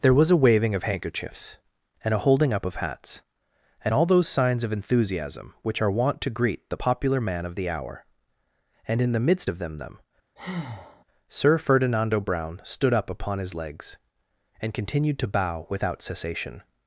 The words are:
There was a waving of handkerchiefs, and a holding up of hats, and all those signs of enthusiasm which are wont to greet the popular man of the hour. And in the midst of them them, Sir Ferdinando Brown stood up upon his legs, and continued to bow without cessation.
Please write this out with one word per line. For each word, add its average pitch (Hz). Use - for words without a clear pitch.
There 131
was 156
a 180
waving 113
of 92
handkerchiefs, -
and 110
a 107
holding 135
up 101
of 90
hats, -
and 117
all 127
those 180
signs 127
of 107
enthusiasm 95
which 110
are 104
wont 120
to -
greet 113
the -
popular 131
man 87
of 87
the 90
hour. 69
And 117
in 123
the 113
midst 160
of 87
them 80
them, 62
Sir 156
Ferdinando 120
Brown 87
stood -
up 110
upon 98
his 92
legs, 80
and 110
continued 143
to 107
bow 87
without 95
cessation. -